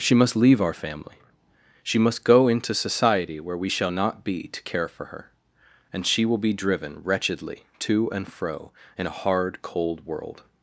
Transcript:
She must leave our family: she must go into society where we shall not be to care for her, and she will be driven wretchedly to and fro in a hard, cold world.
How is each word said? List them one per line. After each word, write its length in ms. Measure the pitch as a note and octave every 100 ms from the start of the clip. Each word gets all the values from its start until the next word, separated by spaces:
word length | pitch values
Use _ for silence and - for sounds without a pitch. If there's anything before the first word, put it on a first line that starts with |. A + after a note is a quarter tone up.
She 140 | -
must 200 | A#2+ B2
leave 240 | A2 B2+ B2
our 140 | F2
family: 440 | - D#2 D2+ - - _ _ _ _ _ _
she 160 | - A#2
must 240 | A2+ -
go 240 | - B2 C3
into 260 | A#2 -
society 680 | G#2+ G2 - A#2 G2+ E2 D#2
where 160 | E2
we 140 | F2 F#2+
shall 220 | - F#2
not 340 | F2+ G#2 -
be 240 | - F2 -
to 160 | -
care 240 | - F2 E2
for 200 | - -
her, 220 | - - _ _ _ _ _ _
and 160 | F#2+ F2+
she 180 | -
will 120 | A2+ A2+
be 160 | G#2+
driven 480 | G2+ F#2+ F2+ D2+ D2+
wretchedly 640 | E2 F#2+ - E2+ D#2+ - _ _
to 300 | - G#2+ A2+
and 140 | G2+ F#2+
fro 400 | - E2+ D2 - _ - -
in 100 | F2+
a 40 |
hard, 500 | - G2 F#2 F#2 -
cold 440 | - F2 E2+ E2
world. 380 | E2 D#2 D#2 D#2 _ _